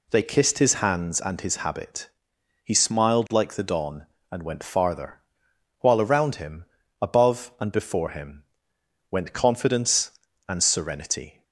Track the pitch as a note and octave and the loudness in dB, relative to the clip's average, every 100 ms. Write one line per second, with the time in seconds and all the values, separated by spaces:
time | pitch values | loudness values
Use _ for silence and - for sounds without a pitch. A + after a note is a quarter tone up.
0 | _ A2+ - - C#3 - C#3 - G#2 F2+ | _ 0 2 2 2 4 2 4 0 0
1 | E2+ E2 F#2+ F#2 F#2 - - - - - | -2 -4 -4 -6 -4 -4 -4 -6 -10 -14
2 | - _ _ _ _ _ - G#2+ - A2+ | -16 _ _ _ _ _ -6 -2 0 2
3 | A2 A#2 G#2+ A2 G#2 - F#2+ E2+ D2 D2+ | 4 2 2 0 0 -4 -4 -4 -4 -10
4 | D2+ _ _ F#2+ D#2+ D#2 - F#2+ F2+ D2 | -16 _ _ -10 -8 -10 -4 0 0 -2
5 | C#2 - _ _ _ _ _ _ B2+ A2+ | -10 -14 _ _ _ _ _ _ 4 4
6 | G#2+ C#3+ D3+ - D2+ D#2+ - _ _ _ | 4 2 2 -2 -10 -12 -16 _ _ _
7 | G2+ B2 B2 A#2+ - _ G#2 G#2+ - F#2 | 2 6 6 2 -10 _ -2 -2 -2 -2
8 | E2 D2+ C#2+ C#2+ _ _ _ _ _ _ | -2 -6 -12 -16 _ _ _ _ _ _
9 | _ F#2+ E2+ - B2 A#2+ C3 B2 A#2+ - | _ -4 -4 2 2 4 0 2 2 0
10 | - _ _ _ - F2+ - - D#2+ C#2+ | -2 _ _ _ -8 0 0 0 -4 -8
11 | D2+ - C2+ _ _ | -6 -6 -6 _ _